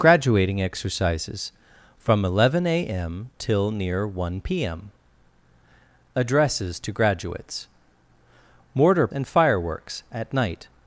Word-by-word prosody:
Graduating 120 - +6
exercises 85 -3 -3 0.5
from 105 -3 +4
eleven 125 - +3
A 170 +1 +1
M 90 +6 -7
till 105 -1 0
near 95 0 -2
one 90 -2 -5
P 180 - -3
M 85 +5 -7 1.2
Addresses 125 - +2
to 110 - -7
graduates. 100 -5 -1 1.1
Mortar 160 +4 +5
and 135 -3 -4
fireworks 95 - +1
at - - -7
night. - - -2
105 Hz, 105 wpm, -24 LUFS, 90-140 Hz, 1.2 s, Graduating